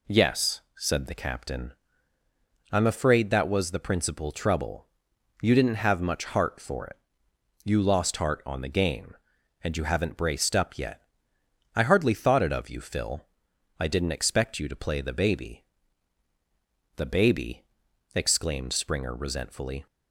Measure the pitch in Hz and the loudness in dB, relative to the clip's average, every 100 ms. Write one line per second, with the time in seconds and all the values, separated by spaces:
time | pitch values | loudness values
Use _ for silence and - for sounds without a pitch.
0 | - 104 80 - - - _ - - 73 | 2 4 4 2 -4 -4 _ -8 -2 -2
1 | 67 - 71 62 - 64 62 - _ _ | -2 -8 -6 -6 -8 -8 -8 -14 _ _
2 | _ _ _ _ _ _ _ 104 110 - | _ _ _ _ _ _ _ 2 2 4
3 | 131 120 104 104 92 98 87 92 - 92 | 4 4 4 0 2 0 -2 -6 -2 -2
4 | - 80 76 - 107 85 53 - _ _ | -2 -4 -8 -2 0 0 -2 -10 _ _
5 | _ _ _ _ 107 123 127 110 107 92 | _ _ _ _ 4 4 4 2 2 2
6 | 90 82 - 110 85 - - 65 - - | 0 -2 -2 0 0 -2 -10 -8 -8 -16
7 | _ _ _ _ _ _ - 104 98 95 | _ _ _ _ _ _ 0 2 4 2
8 | 85 - 78 76 - 67 65 87 92 60 | 0 -2 -2 -2 -6 -6 -2 2 2 0
9 | 65 - _ _ _ _ 87 80 76 82 | -10 -20 _ _ _ _ -4 -4 -2 0
10 | 82 - 82 69 - 104 85 - 62 - | -2 -2 -2 0 0 0 0 -6 -10 -10
11 | _ _ _ _ _ _ _ - 117 196 | _ _ _ _ _ _ _ -2 4 4
12 | 139 107 131 135 85 67 - 62 - 67 | 4 2 2 2 2 -2 -6 -14 -8 -8
13 | 57 73 _ _ _ _ _ _ 82 92 | -6 -10 _ _ _ _ _ _ 0 0
14 | 87 78 - 110 113 - 73 - - 73 | 0 -2 0 0 0 -4 -8 -6 -4 -4
15 | 67 64 101 85 55 57 _ _ _ _ | -4 0 0 0 -6 -16 _ _ _ _
16 | _ _ _ _ _ _ _ _ _ - | _ _ _ _ _ _ _ _ _ -8
17 | 65 90 113 85 58 - _ _ _ _ | -2 4 4 4 -4 -12 _ _ _ _
18 | _ 90 - - 82 69 64 - - 73 | _ -2 0 0 0 -4 -4 -6 -2 -4
19 | 65 60 69 67 58 - 65 67 - _ | -4 -6 -6 -6 -8 -10 -8 -8 -12 _
20 | _ | _